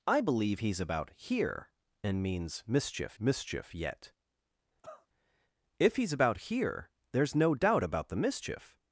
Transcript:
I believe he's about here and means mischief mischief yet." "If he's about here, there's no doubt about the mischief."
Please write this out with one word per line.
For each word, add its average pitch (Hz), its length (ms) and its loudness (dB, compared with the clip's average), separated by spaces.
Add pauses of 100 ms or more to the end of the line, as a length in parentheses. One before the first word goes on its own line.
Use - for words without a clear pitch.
I 247 120 4
believe 110 420 2
he's 101 200 0
about 80 340 -2
here - 580 -4 (300)
and 95 200 0
means 90 440 -4
mischief - 540 -2
mischief - 560 -4
yet." 82 400 -8 (1700)
"If 214 160 4
he's 214 180 -2
about 127 380 0
here, 220 400 -4 (220)
there's 139 240 2
no 156 180 4
doubt 185 300 2
about 80 240 -2
the 85 80 -4
mischief." - 600 -4 (160)